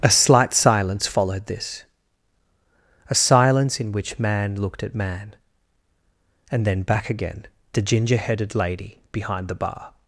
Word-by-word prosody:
A - - +6
slight - - +7
silence 100 -2 +3
followed 95 +1 -2
this, - - -8 1.2
a - - -3
silence 130 +2 +5
in 115 -5 -5
which 100 -2 -6
man 100 -2 -2
looked 100 -2 -6
at 130 - -8
man, 100 0 -7 1.2
and 115 -3 -1
then 95 -2 0
back 105 +4 -2
again 110 - -8 0.3
the 115 - 0
ginger 115 +4 +1
headed 110 0 -4
lady 100 +1 -5
behind 100 -5 -6
the - - -8
bar. - - -8
105 Hz, 145 wpm, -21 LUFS, 100-115 Hz, 1.2 s, slight